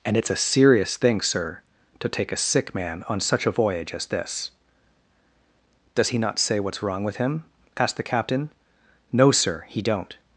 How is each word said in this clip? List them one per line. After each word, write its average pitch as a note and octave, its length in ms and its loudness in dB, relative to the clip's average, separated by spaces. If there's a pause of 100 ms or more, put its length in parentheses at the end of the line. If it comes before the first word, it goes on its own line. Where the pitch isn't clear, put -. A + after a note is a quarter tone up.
And A2 140 0
it's A#2 140 2
a F#2+ 60 0
serious C3 600 4
thing, A#2 260 2
sir, E2+ 380 -4 (400)
to - 80 -4
take - 240 -4
a - 60 -4
sick - 360 -2
man F2 340 -6
on G2+ 120 -4
such - 260 -2
a A2 60 2
voyage F#2 460 -2
as - 100 -8
this." - 460 -6 (1400)
"Does A2+ 140 2
he A#2+ 100 0
not G#2+ 180 -2
say G#2+ 220 0
what's G2 240 -4
wrong G2 200 -4
with G#2 120 -4
him?" D3 300 -2 (320)
asked - 200 0
the - 140 -6
captain. C3 400 -2 (600)
"No, C3 200 8
sir; E2 360 -2
he A2+ 140 -6
don't. G2+ 340 -2 (200)